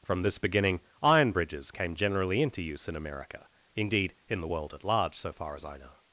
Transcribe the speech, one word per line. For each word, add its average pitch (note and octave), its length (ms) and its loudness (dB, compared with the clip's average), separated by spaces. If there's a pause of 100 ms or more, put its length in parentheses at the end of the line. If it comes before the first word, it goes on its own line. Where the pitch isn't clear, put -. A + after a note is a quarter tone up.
From F#2 180 -2
this F#2+ 180 0
beginning G2 420 2 (220)
iron D3 280 8
bridges D#2+ 380 -2
came E2+ 260 -4
generally G2 460 2
into C3+ 200 0
use D2+ 260 -6
in E2 80 -6
America, D2 520 -10 (280)
indeed, G2+ 400 2 (120)
in G2+ 140 -2
the D#2+ 60 -4
world D#2+ 280 -4
at D2 120 -16
large G2 320 2
so D#2 160 -8
far D2+ 240 -8
as C#2 80 -14
I C#2+ 120 -12
know. C#2 220 -20 (140)